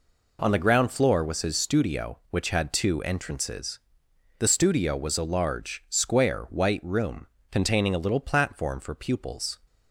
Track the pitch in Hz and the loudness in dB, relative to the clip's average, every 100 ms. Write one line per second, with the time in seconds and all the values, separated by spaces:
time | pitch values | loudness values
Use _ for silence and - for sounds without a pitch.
0 | _ _ _ - 107 101 98 120 123 - | _ _ _ -2 2 4 4 4 2 2
1 | 135 92 80 80 85 78 - 151 113 67 | 4 4 0 -2 -2 -2 2 2 2 -2
2 | 57 - _ 90 - 85 76 - 101 80 | -6 -12 _ -4 0 -2 0 0 0 0
3 | - 90 - 67 - 110 - - _ _ | -2 -4 -6 -6 -6 -6 -10 -12 _ _
4 | _ _ _ _ 110 - 185 156 82 69 | _ _ _ _ 0 4 4 4 0 0
5 | 78 82 82 90 82 62 - - _ - | -2 -2 -2 0 0 -2 -8 -14 _ -4
6 | - 120 120 55 58 78 95 104 87 104 | 0 2 2 0 -6 0 0 0 -2 -2
7 | 98 60 - _ _ 101 95 110 101 90 | -2 -6 -14 _ _ 0 2 2 2 0
8 | 92 131 - 147 143 - 76 67 - 76 | 0 -2 0 0 0 -4 -6 -6 -8 -10
9 | - 127 - - - - _ _ _ | -4 -4 -4 -8 -10 -10 _ _ _